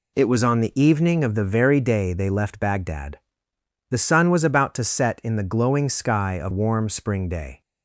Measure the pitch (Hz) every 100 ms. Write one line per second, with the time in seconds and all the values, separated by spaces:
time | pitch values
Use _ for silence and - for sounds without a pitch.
0 | _ - 120 123 120 117 113 - 147 151
1 | 170 170 131 107 98 113 127 143 120 110
2 | 92 90 98 98 104 - 104 101 85 76
3 | 71 - _ _ _ _ _ _ _ 120
4 | - 165 175 175 156 139 139 - 117 -
5 | 123 - 117 110 95 110 120 143 143 -
6 | - 107 98 92 90 92 110 113 110 -
7 | - 98 92 85 71 64 _ _